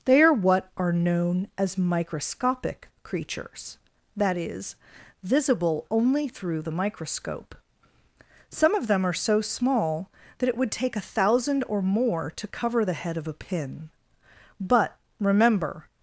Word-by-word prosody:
They 265 +3 +8
are 320 0 +9
what 185 -5 +2
are 180 -2 0
known 175 +2 +1
as 195 -1 -1
"microscopic" 175 - -2
creatures, - - -7 0.4
that 200 -3 +2
is, 165 - -6 0.5
visible 185 - +1
only 255 +6 +3
through 175 -10 -5
the 160 - -5
microscope. 185 -1 -5 1.0
Some 315 +3 +3
of 285 - 0
them 195 -3 +3
are 180 - +1
so 215 +6 +2
small 215 -7 0 0.3
that 255 - +1
it 240 - -1
would 255 -3 0
take 255 0 -2
a 210 - -2
thousand 250 +8 +2
or 205 -1 -1
more 190 - 0
to 210 - -6
cover 235 +1 -1
the 180 - -1
head 165 +1 -5
of 160 -1 -5
a 155 - -4
pin. 155 -2 -7 0.7
But, 215 +3 +3 0.2
remember 200 -6 +3
195 Hz, 140 wpm, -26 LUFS, 170-240 Hz, 1.0 s, are